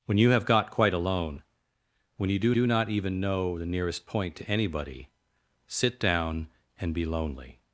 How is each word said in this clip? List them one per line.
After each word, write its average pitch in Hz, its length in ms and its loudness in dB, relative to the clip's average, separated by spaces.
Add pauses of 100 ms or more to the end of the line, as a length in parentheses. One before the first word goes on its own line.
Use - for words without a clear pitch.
"When 104 120 2
you 117 140 6
have 117 140 2
got 107 260 4
quite 107 220 4
alone, 87 500 -2 (720)
when 95 120 0
you 98 100 0
do 120 140 2
do 123 140 2
not 113 240 0
even 98 320 -2
know 92 380 -2
the 85 80 -6
nearest 87 400 -4
point 92 300 -4
to - 120 -14
anybody, 78 640 -4 (580)
sit - 320 -4
down 82 480 0 (320)
and 82 140 -2
be 82 120 -2
lonely. 73 540 -6 (140)